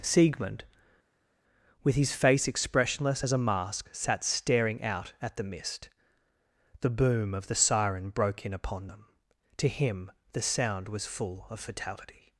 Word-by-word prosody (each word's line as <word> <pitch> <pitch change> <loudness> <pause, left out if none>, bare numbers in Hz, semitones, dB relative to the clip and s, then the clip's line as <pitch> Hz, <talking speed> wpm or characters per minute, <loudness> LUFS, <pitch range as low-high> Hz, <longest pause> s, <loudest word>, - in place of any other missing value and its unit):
Siegmund, 165 -5 +4 1.2
with 140 - +3
his 140 -2 +3
face 135 +1 +5
expressionless 135 +2 +1
as 135 0 +1
a - - +4
mask, 105 -5 -1
sat - - -1
staring 115 0 +2
out 100 -5 -4
at - - -7
the - - -3
mist. 90 -5 -8 0.9
The 135 - +1
boom 115 -4 +2
of 95 0 -6
the 115 - -3
siren 100 -4 +4
broke 100 +1 -1
in 100 - -6
upon 95 +1 -8
them. 100 +4 -17 0.5
To 145 - +2
him, 100 -10 -3 0.2
the - - -3
sound 95 0 0
was 105 -1 -5
full 95 -2 -7
of 110 -1 -10
fatality. 105 - -10
110 Hz, 150 wpm, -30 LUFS, 95-130 Hz, 1.2 s, face